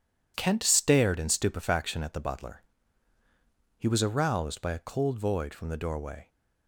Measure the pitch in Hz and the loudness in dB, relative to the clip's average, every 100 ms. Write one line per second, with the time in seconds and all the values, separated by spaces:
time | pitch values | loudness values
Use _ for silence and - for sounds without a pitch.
0 | _ _ _ - 185 220 - - - 143 | _ _ _ -2 0 2 2 2 6 6
1 | 110 82 80 - 101 - - 85 - 85 | 6 2 0 0 0 -2 0 0 0 -6
2 | 76 - 71 65 62 - _ _ _ _ | -6 -6 -6 -8 -12 -16 _ _ _ _
3 | _ _ _ _ _ _ _ _ 113 113 | _ _ _ _ _ _ _ _ 0 2
4 | 107 120 156 104 76 - 87 82 - - | 2 2 0 0 -2 -4 -4 -6 -6 -2
5 | 139 120 104 92 73 - 82 80 82 78 | -2 0 0 0 -4 -8 -6 -4 -4 -4
6 | 73 73 - _ _ _ | -6 -12 -18 _ _ _